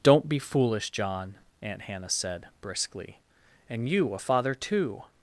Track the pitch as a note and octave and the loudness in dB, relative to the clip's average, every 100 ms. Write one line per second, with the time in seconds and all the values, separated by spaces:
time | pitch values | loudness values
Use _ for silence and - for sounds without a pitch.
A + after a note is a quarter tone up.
0 | C#3+ C#3+ D3+ D3 - C#3+ B2 G#2+ - - | 10 8 6 -4 0 2 2 0 -4 -2
1 | G2 F#2+ F#2+ G2+ _ _ G#2+ G2 - F#2+ | -2 -4 -8 -14 _ _ -10 -10 -10 -10
2 | F#2 - F#2+ F2 - _ G2+ F2+ - G2 | -4 -4 -4 -8 -12 _ -10 -6 -6 -6
3 | - - _ _ _ _ _ A#2 B2 G3 | -12 -16 _ _ _ _ _ -6 0 2
4 | C3+ F#2+ - B2+ C3 C3 - G#3 D3+ G2+ | 0 -2 2 2 2 -4 -2 0 0 -6
5 | - _ | -16 _